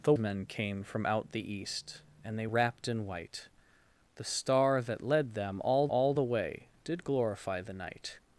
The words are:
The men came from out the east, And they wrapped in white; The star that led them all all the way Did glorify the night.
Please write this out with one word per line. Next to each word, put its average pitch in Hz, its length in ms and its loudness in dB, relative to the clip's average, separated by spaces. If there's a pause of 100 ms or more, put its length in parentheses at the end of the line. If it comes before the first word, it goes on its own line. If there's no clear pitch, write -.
The 151 140 8
men 101 280 0
came 101 400 -4
from 107 200 -4
out 107 280 0
the 104 200 -4
east, - 480 -8 (240)
And 110 140 -6
they 113 80 -4
wrapped 117 420 0
in 113 180 -2
white; 87 420 -10 (720)
The 123 60 -10
star 135 580 4
that 117 220 -4
led 139 300 2
them 98 300 -2
all 135 260 4
all 135 240 4
the 139 100 4
way 113 440 -2 (180)
Did 170 200 -4
glorify 107 560 0
the 95 140 -10
night. - 440 -10 (200)